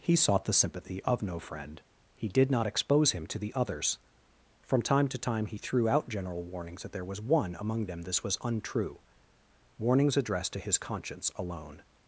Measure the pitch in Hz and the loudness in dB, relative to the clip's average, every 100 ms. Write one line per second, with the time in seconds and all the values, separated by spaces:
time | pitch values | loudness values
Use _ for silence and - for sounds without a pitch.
0 | - 170 - 98 - 101 98 90 - 95 | 4 4 6 4 4 2 2 -2 -8 -4
1 | - 123 98 85 - 76 76 76 _ _ | 0 0 0 -4 -6 -10 -10 -14 _ _
2 | _ _ 107 131 135 127 107 - - 143 | _ _ 2 4 4 4 0 -2 2 4
3 | 151 - 92 - 104 131 117 76 - - | 4 0 -6 -6 -4 -2 -2 -2 -4 -4
4 | _ _ _ _ _ _ - 127 - 139 | _ _ _ _ _ _ 0 0 4 4
5 | 139 131 - 110 107 104 - 127 110 139 | 4 0 -2 -2 -2 -6 -2 2 4 2
6 | - 104 92 87 87 90 85 87 - 95 | 0 -6 -4 -6 -6 -8 -8 -10 -10 -8
7 | 92 98 113 156 92 85 104 113 95 85 | -6 -6 2 2 2 -4 -2 -2 -2 -4
8 | 85 90 104 - 120 113 - 120 87 69 | -2 -2 -2 -4 -2 -2 -2 -2 -2 -6
9 | _ _ _ _ _ _ _ - 113 131 | _ _ _ _ _ _ _ -2 4 4
10 | 143 139 120 92 92 98 104 - - 98 | 4 2 0 -2 -2 -6 -2 -2 -2 -6
11 | - 85 - - 90 85 76 76 - _ | -6 -8 -6 -6 -6 -6 -10 -16 -20 _